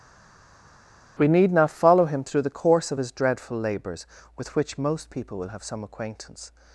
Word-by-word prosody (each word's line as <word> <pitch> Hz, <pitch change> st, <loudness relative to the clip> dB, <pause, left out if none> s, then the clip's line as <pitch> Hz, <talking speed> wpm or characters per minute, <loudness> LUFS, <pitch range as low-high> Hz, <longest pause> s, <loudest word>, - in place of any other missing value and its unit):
We 150 Hz, -, +4 dB
need 180 Hz, +4 st, +5 dB
not 155 Hz, -2 st, +4 dB
follow 175 Hz, +1 st, +6 dB
him 140 Hz, -4 st, -5 dB
through 145 Hz, +2 st, -1 dB
the 140 Hz, -, -4 dB
course 165 Hz, -1 st, +2 dB
of 140 Hz, -, -4 dB
his 130 Hz, -2 st, -4 dB
dreadful 125 Hz, -2 st, -3 dB
labours, 100 Hz, -6 st, -6 dB, 0.3 s
with -, -, -12 dB
which 150 Hz, -2 st, -3 dB
most 150 Hz, +3 st, -4 dB
people 115 Hz, -6 st, -11 dB
will 90 Hz, 0 st, -8 dB
have 105 Hz, 0 st, -15 dB
some 115 Hz, -2 st, -9 dB
acquaintance. 110 Hz, +1 st, -13 dB
135 Hz, 180 wpm, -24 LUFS, 110-160 Hz, 0.3 s, follow